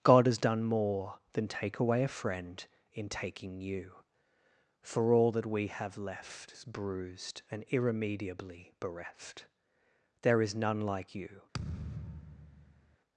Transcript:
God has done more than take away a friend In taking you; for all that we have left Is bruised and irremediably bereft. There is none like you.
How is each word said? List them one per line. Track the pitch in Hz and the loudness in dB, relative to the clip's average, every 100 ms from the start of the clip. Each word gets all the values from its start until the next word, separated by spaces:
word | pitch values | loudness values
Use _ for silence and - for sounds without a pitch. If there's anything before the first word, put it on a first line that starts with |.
God | - 127 | 12 10
has | 123 113 | 10 2
done | 120 113 | 2 2
more | 113 110 104 98 95 - _ | 0 2 2 0 -4 -12 _
than | - 107 | -4 -4
take | - 104 - | -4 -6 0
away | 120 117 | 2 2
a | 135 | 0
friend | - 113 92 87 90 - _ _ | -2 -4 -4 -6 -12 -16 _ _
In | - 104 | -10 -8
taking | - 98 - 95 92 | -6 -6 -8 -10 -8
you; | 95 95 90 - _ _ _ _ _ _ _ _ | -6 -6 -8 -18 _ _ _ _ _ _ _ _
for | - 120 113 | -4 2 6
all | 117 117 | 6 6
that | 113 | 2
we | 110 107 104 | -2 -2 -2
have | - 104 | -4 -8
left | 107 98 92 - - - | -6 -10 -10 -14 -16 -16
Is | - | -18
bruised | 120 110 101 92 90 92 - - _ | -12 -6 -4 -4 -6 -10 -12 -12 _
and | 107 - | -10 -2
irremediably | 131 123 113 107 101 98 87 95 87 90 _ | 0 2 0 -2 -4 -6 -8 -12 -16 -20 _
bereft. | 98 87 85 - - - - _ _ _ _ _ _ _ | -8 -6 -12 -14 -16 -16 -20 _ _ _ _ _ _ _
There | 123 113 | 4 6
is | 110 | 4
none | 110 110 107 | 2 0 0
like | 104 98 92 | 0 -2 -6
you. | 101 87 - - - - - - - - - - - - - - - _ _ _ | -10 -10 -14 -12 -8 -6 -6 -8 -8 -10 -12 -16 -18 -20 -20 -20 -20 _ _ _